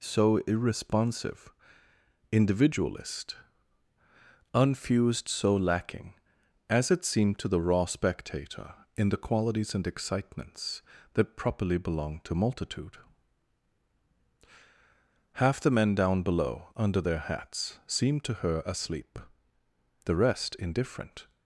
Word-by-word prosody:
so 110 0 +4
irresponsive, 110 +1 -1 0.8
individualist, 150 - +2 1.2
unfused 125 -3 +3
so 100 -1 +3
lacking, 90 -2 -2 0.5
as 120 +4 +4
it 180 0 +3
seemed 105 - +2
to - - -3
the 90 -2 +2
raw 90 +1 +3
spectator, - - -4 0.2
in 105 -2 +2
the 100 - +1
qualities 110 -1 -1
and 95 - -2
excitements - - -6 0.3
that - - +1
properly 90 -1 -1
belong 80 -2 -5
to 85 - -5
multitude! 110 +9 -3 2.4
Half 135 +2 +3
the 155 - +4
men 110 -4 +4
down 95 -1 +3
below, 85 -9 -1
under 100 -3 +1
their 85 -2 -1
hats, 80 - -5
seemed 140 +4 +1
to 120 - -2
her 85 -4 -2
asleep; - - -6 0.9
the - - +1
rest - - +2
indifferent. 120 +9 -6
105 Hz, 105 wpm, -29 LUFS, 90-120 Hz, 2.4 s, so